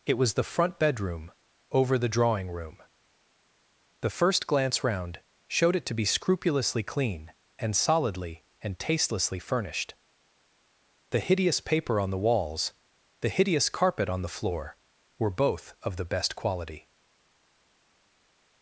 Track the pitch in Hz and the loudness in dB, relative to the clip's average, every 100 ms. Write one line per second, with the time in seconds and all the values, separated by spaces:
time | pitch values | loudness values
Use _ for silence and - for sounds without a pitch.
0 | - 120 123 - - - 175 - 151 120 | 0 2 2 2 0 2 0 2 0 2
1 | 95 82 85 _ _ _ _ 131 131 127 | -2 -4 -8 _ _ _ _ 2 4 2
2 | 117 113 117 104 92 85 80 - - _ | 2 4 4 2 -2 -6 -8 -12 -20 _
3 | _ _ _ _ _ _ _ _ _ _ | _ _ _ _ _ _ _ _ _ _
4 | 107 - 175 185 - 143 131 - 127 98 | -4 2 2 2 0 0 2 0 0 -2
5 | 87 82 _ _ _ - 175 175 - 117 | -4 -10 _ _ _ 2 2 2 -2 -2
6 | 104 - - 185 175 143 - 117 - - | 0 0 0 2 2 2 0 -2 -2 -2
7 | 127 82 80 - _ - 110 101 - 165 | -2 -2 -10 -20 _ -4 -2 0 2 2
8 | 127 92 87 82 _ _ 104 92 - 160 | 2 -2 -6 -8 _ _ -6 -4 -2 0
9 | - 104 - 92 - 127 92 - - - | 0 0 -2 -4 -2 -2 -2 -6 -8 -10
10 | _ _ _ _ _ _ _ _ _ _ | _ _ _ _ _ _ _ _ _ _
11 | _ 113 - 185 180 - - 160 - 107 | _ -2 2 2 2 0 0 -2 2 0
12 | 98 95 107 113 78 78 - _ _ _ | 0 0 2 2 0 -4 -6 _ _ _
13 | _ _ 107 - 190 151 - - 185 - | _ _ -2 2 2 2 0 2 0 2
14 | 95 92 87 - 104 85 71 - _ _ | -2 -2 -4 -4 -4 -2 -6 -14 _ _
15 | _ _ 107 92 139 85 - - - 90 | _ _ -2 0 0 -2 -10 -8 -6 -6
16 | 87 92 - - 107 92 82 78 _ _ | -4 -2 -2 -4 -4 -4 -6 -12 _ _
17 | _ _ _ _ _ _ _ _ _ _ | _ _ _ _ _ _ _ _ _ _
18 | _ _ _ _ _ _ | _ _ _ _ _ _